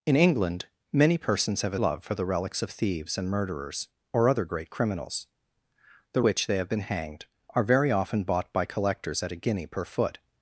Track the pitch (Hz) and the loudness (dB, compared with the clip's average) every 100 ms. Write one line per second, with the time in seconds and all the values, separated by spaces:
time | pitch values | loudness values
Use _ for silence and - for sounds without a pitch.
0 | - 139 175 127 90 87 - _ _ 139 | 4 6 6 4 0 -2 -8 _ _ 4
1 | 151 170 - 98 - 101 104 98 98 73 | 4 4 0 0 0 -2 -2 0 0 -2
2 | - 101 92 90 92 - 104 - 107 85 | -6 -4 0 -2 -2 -6 -8 -2 -2 -2
3 | 76 - 92 101 95 76 71 - - _ | -6 -4 -2 -2 -2 -4 -8 -10 -12 _
4 | _ 120 117 131 85 82 82 - 113 92 | _ 2 4 4 -2 -6 -6 -2 -2 0
5 | 64 - - _ _ _ _ _ _ - | -6 -10 -12 _ _ _ _ _ _ -20
6 | _ 131 113 - - 98 92 107 98 95 | _ 2 2 2 0 -2 0 -4 -2 -4
7 | 78 78 - _ - - 104 131 147 101 | -6 -12 -20 _ -4 -2 4 2 4 0
8 | 92 107 95 90 - 92 90 - 101 95 | 0 -2 0 -2 0 -2 -2 0 -2 -2
9 | - 73 90 87 120 101 78 - 87 - | -4 -6 -6 -4 -2 -2 -4 -8 -6 -2
10 | 95 - _ _ | -2 -4 _ _